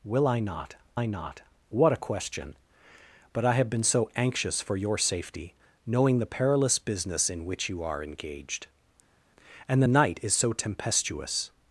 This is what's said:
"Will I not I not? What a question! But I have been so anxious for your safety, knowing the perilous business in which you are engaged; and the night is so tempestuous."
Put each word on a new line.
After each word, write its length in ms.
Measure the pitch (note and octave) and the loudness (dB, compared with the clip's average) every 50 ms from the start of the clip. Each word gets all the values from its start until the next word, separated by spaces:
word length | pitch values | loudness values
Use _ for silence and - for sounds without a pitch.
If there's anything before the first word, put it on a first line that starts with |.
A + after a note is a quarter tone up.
| - | -4
"Will 240 | G#2 A2+ C3+ D3 | 0 2 4 4
I 120 | C3 A#2+ A#2 | 4 2 2
not 360 | A2 G2+ E2 D2+ D2+ - - - _ _ _ | 0 -2 -4 -6 -8 -12 -14 -20 _ _ _
I 120 | A#2+ A#2+ | -2 -2
not? 360 | A2 G#2 F#2 F2 C#2+ - - - _ _ _ _ _ | -2 -2 -4 -6 -8 -10 -14 -20 _ _ _ _ _
What 240 | G#2+ A2+ D#3 D#3+ | 2 4 6 6
a 40 | C3 | 4
question! 600 | - - - A2 F#2+ - - - - C#2+ C#2 - _ _ _ _ _ - - - - - - - - - _ | 2 -2 -6 -4 -4 -6 -8 -8 -8 -10 -10 -14 _ _ _ _ _ -20 -20 -20 -20 -20 -20 -20 -20 -20 _
But 120 | _ A#2+ A2+ | _ 2 2
I 80 | B2 | 4
have 180 | A#2 C3 B2+ A2 | 4 4 2 2
been 120 | A#2+ A2+ | 0 0
so 280 | A2 - - B2+ A2+ - _ | 2 4 4 2 2 0 _
anxious 440 | - B2 B2+ B2 - - F#2+ - - | 0 0 0 0 -2 -4 -4 -4 -6
for 160 | - - G#2 | -4 -2 -2
your 200 | F#2+ G2 G#2 G#2+ | -2 0 -2 0
safety, 580 | F#2+ - - F#2+ F2 E2+ - - E2 D#2 D#2+ _ _ _ _ _ _ _ | 0 0 -2 -2 -2 -6 -8 -12 -12 -12 -14 _ _ _ _ _ _ _
knowing 340 | A2+ A2 B2 C3+ C3+ B2+ A#2+ | -2 2 4 4 4 4 2
the 80 | A2 | 0
perilous 520 | - - - B2+ C3+ C#3+ C#3 C#3 B2+ - - | -2 -2 0 2 2 4 4 4 2 0 0
business 500 | _ - G#2+ F#2 - G2 E2+ E2+ - - | _ -4 -4 -4 -4 -4 -2 -2 -2 -2
in 160 | F2+ E2+ E2 | -2 -6 -6
which 240 | F2+ F#2 - - - | -6 -6 -6 -4 -6
you 140 | F#2+ F2 | -4 -4
are 200 | E2 D#2+ D2+ D2 | -4 -4 -4 -4
engaged; 640 | D2+ D2 D2 - - D#2 D2 C#2+ C#2+ - - - - _ _ _ _ _ _ - _ _ _ _ _ _ _ - - - - - - - | -6 -8 -10 -10 -10 -10 -10 -10 -10 -10 -10 -10 -10 _ _ _ _ _ _ -20 _ _ _ _ _ _ _ -20 -20 -20 -20 -16 -2 2
and 140 | C3 C3+ | 4 4
the 60 | C3+ | 6
night 320 | B2 B2 C#3+ D3+ G2 E2+ - | 6 6 6 6 4 0 -4
is 120 | - G#2 - | -2 -2 0
so 180 | - - A#2+ | 2 2 0
tempestuous." 1000 | A2 - - G#2+ F#2+ - - A#2+ - - - - E2+ C#2+ C2+ - - - - - _ _ _ _ | 0 -2 -4 -4 -6 -4 -4 -2 0 0 -2 -2 -6 -8 -6 -6 -6 -6 -6 -8 _ _ _ _